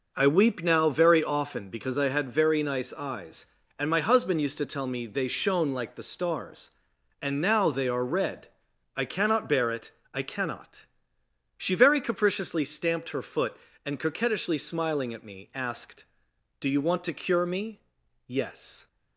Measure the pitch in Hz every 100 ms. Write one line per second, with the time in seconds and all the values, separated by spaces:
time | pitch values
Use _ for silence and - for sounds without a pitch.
0 | _ - 139 160 226 - 170 165 156 135
1 | 165 165 143 147 139 120 98 110 135 131
2 | 139 143 135 120 156 156 147 135 123 -
3 | 143 117 82 - - _ _ - 147 165
4 | 156 247 190 165 143 - 139 143 131 123
5 | 117 117 131 - 202 185 151 131 117 -
6 | - - 175 147 87 - - _ _ _
7 | _ _ 143 139 180 220 185 131 127 123
8 | 123 175 160 87 - _ _ _ _ -
9 | 135 - 214 220 123 139 117 117 - _
10 | _ 139 135 - 180 90 - - - _
11 | _ _ _ _ _ _ - 175 180 294
12 | - 214 208 - 175 165 135 - 170 165
13 | 165 139 - 151 117 - - _ 143 143
14 | 156 - 233 208 - 156 - 165 160 147
15 | 127 110 107 95 101 135 127 117 - -
16 | - _ _ _ _ _ 139 143 147 175
17 | 175 143 - 180 175 185 220 208 _ _
18 | _ _ - 127 113 - - - - _
19 | _